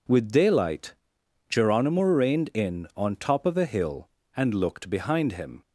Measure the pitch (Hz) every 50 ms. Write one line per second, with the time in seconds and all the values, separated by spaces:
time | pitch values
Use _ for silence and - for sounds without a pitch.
0 | _ - 123 127 113 107 110 143 180 214 202 127 92 82 78 - - - - _
1 | _ _ _ _ _ _ _ _ _ _ - 120 110 107 107 113 131 147 170 185
2 | 190 190 175 143 127 131 143 165 160 - - 110 104 92 87 87 85 - _ -
3 | 101 104 101 _ - - 139 139 - 180 165 180 180 139 110 101 87 78 71 65
4 | - _ _ _ _ _ _ 131 135 127 104 98 92 85 - - - 92 95 95
5 | 92 120 156 165 156 131 95 90 80 65 60 57 _ _